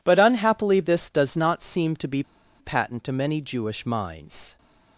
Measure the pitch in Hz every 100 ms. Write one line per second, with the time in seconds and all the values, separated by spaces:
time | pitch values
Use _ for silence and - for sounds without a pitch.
0 | - 180 214 247 220 220 208 190 165 175
1 | - 156 139 165 160 170 - 185 160 156
2 | 143 139 - _ _ _ - 135 - 120
3 | - 131 139 156 135 123 107 107 120 113
4 | 92 80 76 - - - _ _ _